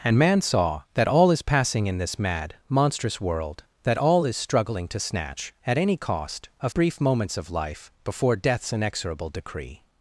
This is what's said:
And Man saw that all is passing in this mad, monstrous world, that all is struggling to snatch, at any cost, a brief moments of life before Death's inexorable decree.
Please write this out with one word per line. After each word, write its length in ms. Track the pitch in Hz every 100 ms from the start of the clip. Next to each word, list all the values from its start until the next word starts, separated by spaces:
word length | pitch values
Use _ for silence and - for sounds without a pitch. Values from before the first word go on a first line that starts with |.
And 140 | 120 113
Man 240 | 160 196
saw 400 | - 107 85 76 _
that 120 | - 113
all 220 | 147 180
is 120 | 165
passing 440 | - 147 127 110 101
in 120 | 92
this 180 | 87 -
mad, 380 | 98 85 78 - _
monstrous 540 | 135 143 - 113 -
world, 420 | 92 82 78 76 _ _
that 140 | - 117
all 280 | 147 175
is 100 | 143
struggling 520 | - - 127 110 104 87
to 120 | 101
snatch, 540 | - 90 73 69 - _
at 120 | - 127
any 180 | 196
cost, 540 | 190 - 85 76 - - _
a 100 | 127
brief 320 | - 170 -
moments 360 | 135 123 98 -
of 140 | 85
life 400 | 85 76 76 - _
before 340 | - - 131 110
Death's 360 | 135 120 -
inexorable 560 | 110 107 - 90 80 82
decree. 540 | 95 - 80 65 73 _ _